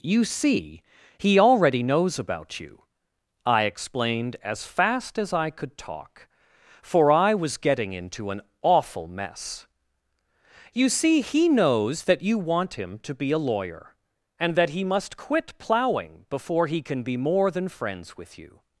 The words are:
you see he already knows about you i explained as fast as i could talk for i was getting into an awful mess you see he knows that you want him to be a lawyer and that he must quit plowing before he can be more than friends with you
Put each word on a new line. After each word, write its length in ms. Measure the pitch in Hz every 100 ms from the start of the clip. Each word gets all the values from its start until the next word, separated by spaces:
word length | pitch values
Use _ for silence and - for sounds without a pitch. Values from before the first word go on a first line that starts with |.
you 220 | 151 220
see 580 | 220 - 294 202 78 78 _ _ _ _
he 180 | 202 196
already 460 | 220 254 160 127
knows 340 | 120 147 185 151
about 420 | 101 85 78 -
you 220 | 73 - _ _ _ _ _ _
i 200 | 123 113
explained 680 | 107 - - 127 117 117 120 117
as 240 | 104 110
fast 540 | - - 202 254 - -
as 120 | 202
i 200 | 175 156
could 260 | - 139 -
talk 500 | - 76 - - - _ _ _ _ -
for 300 | - 175 147
i 240 | 151 196
was 260 | 214 160 -
getting 320 | 151 131 101
into 380 | 92 90 - 101
an 100 | 98 _ _
awful 440 | 160 170 135 95 82
mess 600 | 98 98 - - - - _ _ _ _ _ _ _ _ - -
you 160 | 233 262
see 320 | - 320 320
he 260 | - 294 339
knows 580 | 262 160 117 104 160
that 180 | - 175
you 160 | 185 226
want 400 | 165 170 185 -
him 180 | 90 107
to 140 | -
be 180 | 135 135
a 140 | 156
lawyer 500 | 139 104 92 82 - _ _ _ _ _
and 160 | 170
that 160 | 165 170
he 120 | 165
must 340 | 190 190 - -
quit 360 | - 311 - -
plowing 680 | - 226 254 143 82 82 -
before 340 | 139 - 165
he 160 | 160 165
can 220 | 135 131
be 120 | 120
more 360 | 123 139 190 196
than 180 | 180 185
friends 480 | - 110 92 85 -
with 220 | 85 -
you 220 | 73 - _ _